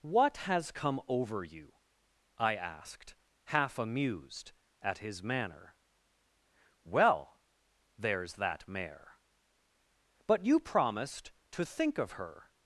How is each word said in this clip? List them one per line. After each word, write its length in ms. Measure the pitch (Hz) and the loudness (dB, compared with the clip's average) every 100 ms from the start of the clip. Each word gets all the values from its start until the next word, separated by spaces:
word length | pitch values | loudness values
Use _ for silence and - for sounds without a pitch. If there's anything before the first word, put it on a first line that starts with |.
"What 360 | 151 208 277 - | 4 6 6 2
has 340 | 185 180 160 | 0 0 0
come 300 | - 147 135 - | -2 0 0 0
over 360 | 127 117 107 | 0 0 -4
you?" 320 | 85 80 73 _ _ _ _ _ _ - | -6 -12 -18 _ _ _ _ _ _ 2
I 180 | 110 | 2
asked, 600 | 104 87 78 - - - - _ _ | 2 -4 -8 -14 -18 -18 -20 _ _
half 340 | - 151 139 - | 0 0 0 -2
amused 760 | 113 123 139 92 67 - - - _ _ | -2 0 -2 -2 -10 -16 -16 -20 _ _
at 180 | 101 95 | -4 -4
his 240 | 107 92 | -8 -8
manner. 540 | 104 127 101 73 - _ _ _ _ _ _ _ _ _ _ _ | -4 -4 -4 -8 -20 _ _ _ _ _ _ _ _ _ _ _
"Well 560 | 82 107 208 78 67 _ _ _ _ _ _ - | 0 6 6 4 -4 _ _ _ _ _ _ -4
there's 380 | 110 95 87 | 0 0 -4
that 340 | 98 98 80 - | -2 -2 -2 -8
mare" 500 | 95 85 73 - - _ _ _ _ _ _ _ _ _ _ - | -8 -8 -10 -20 -20 _ _ _ _ _ _ _ _ _ _ 2
"But 180 | 208 | 2
you 160 | 202 311 | 6 4
promised 720 | - 196 123 104 139 - - - _ | 4 2 2 0 -4 -8 -16 -20 _
to 140 | - | -6
think 340 | 170 - 311 285 | -4 0 0 0
of 160 | 110 | -4
her." 400 | - 87 78 - _ | -4 -10 -12 -20 _